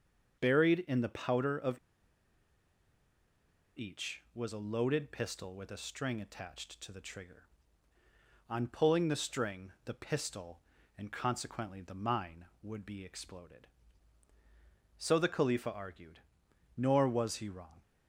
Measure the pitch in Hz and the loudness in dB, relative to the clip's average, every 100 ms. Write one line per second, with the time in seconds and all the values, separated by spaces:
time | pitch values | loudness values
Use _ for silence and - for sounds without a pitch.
0 | _ _ _ _ 127 139 165 170 175 127 | _ _ _ _ 6 8 8 6 4 2
1 | 117 - - 123 139 143 131 123 _ _ | 2 -2 2 2 2 0 -2 -4 _ _
2 | _ _ _ _ _ _ _ _ _ _ | _ _ _ _ _ _ _ _ _ _
3 | _ _ _ _ _ _ _ - 104 - | _ _ _ _ _ _ _ -12 -10 -8
4 | - - _ 113 117 107 104 113 127 151 | -8 -8 _ -6 -6 -4 -2 2 4 2
5 | 147 - 117 - 95 95 95 101 - - | 0 -4 -4 -4 -10 -10 -10 -10 -10 -4
6 | 135 113 98 - 90 - - - - 95 | -4 -4 -6 -10 -12 -10 -14 -14 -14 -12
7 | - - 90 - _ _ _ _ _ _ | -12 -12 -14 -20 _ _ _ _ _ _
8 | _ _ _ _ - 117 120 - 156 170 | _ _ _ _ -6 -2 -2 4 6 6
9 | 165 147 - - 110 92 95 - - 110 | 4 0 -2 0 -2 -2 -14 -12 -10 -10
10 | - 147 - 104 85 85 _ _ _ - | -4 -2 -2 -8 -12 -16 _ _ _ -12
11 | 104 - 123 117 - - 107 95 92 95 | -10 -2 -2 -2 -6 -8 -8 -10 -10 -6
12 | 110 120 87 82 87 _ 104 107 98 101 | 0 0 -2 -14 -20 _ -12 -10 -10 -12
13 | 95 - - 92 85 60 - _ - _ | -12 -14 -14 -16 -16 -20 -20 _ -20 _
14 | _ _ _ _ _ - - _ _ _ | _ _ _ _ _ -20 -20 _ _ _
15 | - 160 170 - 135 120 120 101 98 90 | 2 4 4 2 2 2 0 -8 -12 -14
16 | 82 80 _ _ _ _ _ - 131 139 | -20 -20 _ _ _ _ _ 0 4 6
17 | 135 120 113 - 104 92 82 - _ _ | 6 4 0 -2 -8 -10 -16 -20 _ _